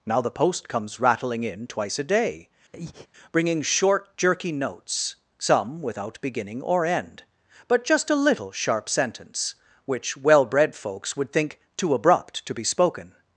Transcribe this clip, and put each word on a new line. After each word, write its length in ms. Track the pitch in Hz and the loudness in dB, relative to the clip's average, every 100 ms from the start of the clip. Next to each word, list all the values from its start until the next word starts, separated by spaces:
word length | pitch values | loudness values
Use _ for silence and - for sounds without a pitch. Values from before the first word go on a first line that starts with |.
Now 160 | - 117 | 0 0
the 100 | 117 | 0
post 360 | - 165 180 - | 2 0 0 -4
comes 320 | 120 107 - | -6 -6 2
rattling 440 | 123 113 127 117 | 2 2 -2 -4
in 240 | 117 90 120 | -6 -8 -8
twice 320 | - 208 - | -6 -4 -4
a 40 | |
day, 460 | 139 208 220 160 - _ _ - 165 - - _ - | 0 0 0 -6 -18 _ _ -16 -14 -16 -20 _ -2
bringing 300 | 165 170 165 | 0 2 0
short 540 | 135 - 190 196 - - | -2 2 2 2 -2 0
jerky 360 | 185 180 185 | 0 0 -4
notes, 640 | 147 131 90 - - - - _ _ | -4 -4 -6 -8 -6 -6 -10 _ _
some 440 | - 139 104 165 | 2 2 2 -6
without 360 | 139 104 104 - | -6 -6 -10 -8
beginning 400 | 139 113 101 117 | -8 -6 -8 -8
or 240 | - 180 165 | -2 0 2
end, 380 | 170 98 - _ _ _ - _ | -2 -4 -18 _ _ _ -20 _
but 160 | 240 | 0
just 260 | 240 311 - | 2 0 2
a 60 | 294 | 2
little 360 | 285 233 98 | 2 0 -4
sharp 360 | - - 110 - | -6 -2 -2 0
sentence, 680 | - 127 - - - - - _ _ | -2 -2 -4 -12 -8 -8 -10 _ _
which 320 | - 123 - - | -6 -4 -4 -2
well 300 | 139 151 123 | 6 6 6
bred 280 | 139 151 | 2 2
folks 420 | - 107 98 - - | 0 -10 -8 -8 -6
would 160 | 135 | -2
think 280 | 160 151 - _ - | 0 -2 -8 _ -6
too 180 | 175 | -2
abrupt 520 | 127 156 151 - - - | 4 6 4 2 -14 -8
to 80 | |
be 100 | 120 | -6
spoken. 500 | 110 - 180 - 90 _ _ | -4 2 2 0 -18 _ _